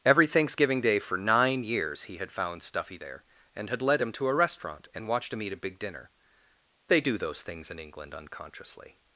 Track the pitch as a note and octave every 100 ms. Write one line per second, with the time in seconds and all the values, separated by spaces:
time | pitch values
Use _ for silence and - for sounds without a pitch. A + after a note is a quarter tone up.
0 | C3 C#3 D#3 D#3+ D3+ - C#3 C3 A#2 G#2
1 | - F#2 G2+ A#2 B2+ C3 A2+ A2+ D#2 D2
2 | - F2 F#2 - F2+ E2+ - F2+ - F2+
3 | D2 C2+ _ _ _ - A2 A#2+ C3 C#3+
4 | A#2 - C3 C#3+ E3+ - E2 D2+ - A2
5 | A2 A#2+ - A2+ G#2 F#2+ F#2+ F#2 G#2 D#2
6 | A#1+ _ _ _ _ _ _ _ _ E3+
7 | C#3 G#2+ E2 D2+ - E2+ D#2+ E2 D#2 D2+
8 | D2 D#2 D2+ - D2+ - - - - _
9 | _